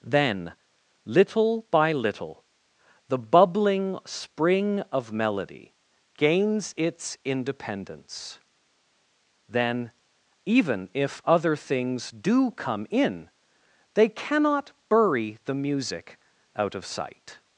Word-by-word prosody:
Then 105 Hz, -, 0 dB, 0.5 s
little 225 Hz, +4 st, +3 dB
by 160 Hz, -1 st, +5 dB
little 115 Hz, -9 st, -4 dB, 0.6 s
the 130 Hz, -, -1 dB
bubbling 190 Hz, -, +4 dB
spring 195 Hz, +5 st, 0 dB
of 125 Hz, -4 st, -3 dB
melody 110 Hz, -2 st, -4 dB, 0.4 s
gains 195 Hz, +7 st, +2 dB
its 165 Hz, +1 st, -3 dB
independence; 130 Hz, -7 st, -7 dB, 1.1 s
then, 120 Hz, +1 st, -1 dB, 0.5 s
even 185 Hz, -, +2 dB
if 140 Hz, +1 st, -3 dB
other 165 Hz, -1 st, +4 dB
things 125 Hz, -4 st, -4 dB
do 235 Hz, -, +1 dB
come 110 Hz, -, -6 dB
in, 270 Hz, +6 st, 0 dB, 0.6 s
they 220 Hz, +2 st, +6 dB
cannot 295 Hz, +5 st, 0 dB, 0.2 s
bury 125 Hz, -, +3 dB
the 135 Hz, -, -4 dB
music 140 Hz, -, -4 dB, 0.4 s
out -, -, -2 dB
of -, -, -9 dB
sight. -, -, -10 dB
150 Hz, 95 wpm, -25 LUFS, -, 1.1 s, they